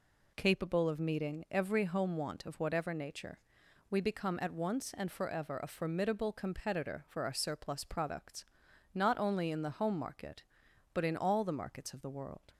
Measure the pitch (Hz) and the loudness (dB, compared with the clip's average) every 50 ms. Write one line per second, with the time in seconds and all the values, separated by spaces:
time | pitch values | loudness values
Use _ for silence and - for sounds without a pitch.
0 | _ _ _ _ _ _ _ - - 190 190 - 175 175 180 170 165 160 156 151 | _ _ _ _ _ _ _ 4 6 6 6 6 2 2 4 4 4 4 2 2
1 | 160 160 156 151 151 147 151 160 165 _ - 196 190 190 214 220 208 175 165 196 | 0 0 2 0 0 -2 -2 -6 -6 _ 0 0 2 4 2 2 2 2 2 2
2 | 190 185 170 156 147 127 82 - - 156 156 - 160 156 156 165 165 175 165 156 | 2 2 0 0 -2 -2 -4 -6 -8 -10 -4 -2 0 2 2 0 0 0 -2 -2
3 | 147 139 - - - - - - _ _ _ - - - - - _ _ 202 196 | -4 -6 -8 -10 -10 -10 -12 -14 _ _ _ -20 -20 -20 -20 -20 _ _ 0 2
4 | 180 214 - - - 190 175 - 175 170 170 165 165 175 220 269 - - - - | 2 2 -2 0 -2 0 0 0 -2 -2 -2 -2 0 0 0 -2 -2 -4 -4 -4
5 | 196 175 - - 190 - - 165 151 - 139 - - - - - 170 160 165 175 | -4 -4 -2 -2 -4 -2 -2 -4 -4 -4 -4 -6 -6 -8 -6 -4 -2 0 2 2
6 | 202 214 226 208 226 214 - - - 190 180 - - 214 190 170 143 - 73 - | 2 2 2 0 -2 -4 -2 -2 -4 -4 -4 -2 -2 0 0 0 0 -2 -6 -8
7 | 143 _ - 160 127 - 135 - - 160 151 - - - 143 143 - - - 175 | -10 _ -4 -2 -2 -2 -2 -2 -2 -2 -4 -4 -4 -6 -4 -4 -6 -4 -2 -2
8 | 156 143 85 - _ - - - - _ _ _ _ - - - _ _ _ 185 | -2 -2 -2 -6 _ -12 -14 -14 -14 _ _ _ _ -20 -20 -20 _ _ _ 4
9 | 190 220 247 - 208 202 202 190 170 165 156 156 151 151 143 - 214 220 202 160 | 4 4 6 4 4 2 4 4 2 2 2 0 0 -2 0 2 2 2 2 2
10 | 127 - - - - 73 - - - _ _ _ _ - _ - _ _ _ 180 | -2 -4 -6 -8 -10 -10 -10 -14 -18 _ _ _ _ -20 _ -20 _ _ _ 0
11 | 165 160 160 - - 185 202 220 214 185 156 123 85 - - - - - - 135 | 2 2 2 2 2 4 4 4 2 0 -2 -2 -4 -6 -8 -10 -10 -10 -10 -8
12 | - 135 135 139 135 - - - _ - - | -10 -8 -8 -6 -8 -8 -10 -12 _ -20 -20